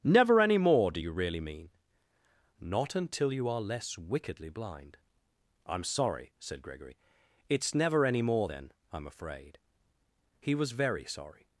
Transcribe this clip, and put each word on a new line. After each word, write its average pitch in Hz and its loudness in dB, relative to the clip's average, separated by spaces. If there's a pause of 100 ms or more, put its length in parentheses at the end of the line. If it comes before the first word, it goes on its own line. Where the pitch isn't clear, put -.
"Never 233 8
any 214 6
more, 147 6
do 85 -4
you 82 -4
really 85 -2
mean?" 78 -10 (880)
"Not 101 -4
until 160 -2
you 127 -2
are 117 -2
less 113 -8
wickedly 85 -8
blind." 78 -12 (720)
"I'm 87 -4
sorry," 82 -2
said - -12
Gregory. 67 -14 (520)
"It's - -2
never 156 2
any 123 2
more 117 2
then, 69 -10 (200)
I'm 76 -8
afraid." 73 -12 (840)
He 143 -2
was 147 -2
very 117 -2
sorry. - -14 (140)